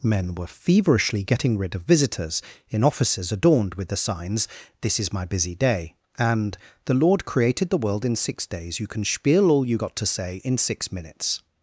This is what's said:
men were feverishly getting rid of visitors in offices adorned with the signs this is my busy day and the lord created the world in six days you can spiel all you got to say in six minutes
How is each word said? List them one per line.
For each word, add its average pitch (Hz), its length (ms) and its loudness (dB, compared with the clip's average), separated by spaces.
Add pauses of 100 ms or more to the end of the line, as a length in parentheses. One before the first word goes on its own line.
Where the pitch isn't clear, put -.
men 95 320 0
were 87 120 -6
feverishly 170 760 2
getting 117 340 2
rid 95 180 -4
of 90 80 -6
visitors 123 580 0 (280)
in 107 140 0
offices 113 480 0
adorned 107 440 2
with 92 140 -6
the 98 80 -4
signs 92 500 -4 (340)
this - 180 -2
is 107 140 -4
my 92 120 -2
busy 90 300 -2
day 92 400 -2 (220)
and 110 400 0 (280)
the 135 80 0
lord 165 320 4
created 127 440 2
the 190 80 2
world 104 260 0
in 120 120 0
six - 320 -6
days 85 320 -8
you 107 80 -4
can 107 160 -6
spiel 170 480 2
all 139 140 4
you 117 120 0
got 107 220 -4
to 104 100 -4
say 92 380 -6
in 127 120 0
six - 360 -4
minutes - 480 -8 (220)